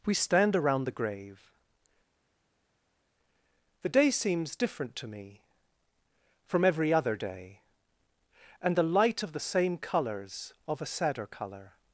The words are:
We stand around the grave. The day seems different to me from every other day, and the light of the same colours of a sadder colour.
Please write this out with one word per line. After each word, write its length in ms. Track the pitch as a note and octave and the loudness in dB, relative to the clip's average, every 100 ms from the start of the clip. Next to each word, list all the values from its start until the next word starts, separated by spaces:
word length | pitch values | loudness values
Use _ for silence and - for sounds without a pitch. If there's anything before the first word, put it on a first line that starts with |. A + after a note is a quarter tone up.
We 80 | - | 0
stand 420 | G3+ - F3+ G#3 | 0 4 4 6
around 300 | F#3+ D3 C3+ | 4 2 2
the 60 | B2+ | 0
grave. 480 | - A2 G2+ G2+ G2 _ _ _ _ _ _ _ _ _ _ _ _ _ _ _ _ _ _ _ _ _ _ _ _ | -2 -4 -4 -12 -18 _ _ _ _ _ _ _ _ _ _ _ _ _ _ _ _ _ _ _ _ _ _ _ _
The 60 | C#4 | 2
day 220 | C4 C#4+ | 4 4
seems 460 | - G#3 F3 D#3 | 2 0 0 -2
different 420 | - - - B2+ - | -2 -4 -2 -8 -8
to 120 | A2+ | -12
me 340 | G#2 G2 G2 _ _ _ _ _ _ _ _ _ _ _ | -12 -14 -18 _ _ _ _ _ _ _ _ _ _ _
from 180 | F3 | 4
every 280 | F#3 D#3+ D#3 | 4 4 2
other 240 | D#3+ B2+ G#2+ | 2 2 -2
day, 440 | G#2 F#2 F#2 G2 _ _ _ _ _ _ _ _ - - | -4 -8 -14 -20 _ _ _ _ _ _ _ _ -20 -4
and 140 | F3+ F3 | 0 2
the 60 | |
light 420 | D#3+ F#3 A3+ A3 | 2 4 2 0
of 100 | F#3+ | -6
the 80 | D3 | -6
same 380 | - F#3 F3+ F3 | -2 0 0 -2
colours 760 | - F3 B2 G#2 G2 - - _ - | -2 -2 0 -6 -8 -14 -14 _ -8
of 120 | D3+ | -6
a 60 | D#3 | -6
sadder 400 | - D#3+ B2+ G#2 | -2 -2 -2 -10
colour. 460 | - G2+ G2 F#2+ _ _ | -8 -10 -10 -18 _ _